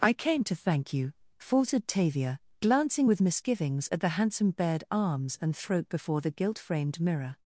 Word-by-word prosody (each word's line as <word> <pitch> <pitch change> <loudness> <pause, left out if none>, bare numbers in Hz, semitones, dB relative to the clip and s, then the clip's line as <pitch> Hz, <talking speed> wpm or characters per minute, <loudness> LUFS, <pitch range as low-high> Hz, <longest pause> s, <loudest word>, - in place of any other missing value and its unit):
"I 210 +2 +7
came 305 0 +1
to 190 - -1
thank 155 -5 -1
you," 135 0 -2 0.2
faltered 255 -3 +1
Tavia, 140 -8 0 0.2
glancing 270 +3 +4
with 210 -3 +4
misgivings 165 - +1
at 165 - -2
the 180 +1 0
handsome 215 -2 +3
bared 165 -3 -1
arms 150 -11 -1
and 160 -2 -1
throat 180 -4 -2
before 155 -2 -2
the 155 +1 -2
gilt 200 +8 -2
framed 150 -4 -3
mirror. 145 -6 -2
175 Hz, 175 wpm, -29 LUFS, 145-215 Hz, 0.2 s, I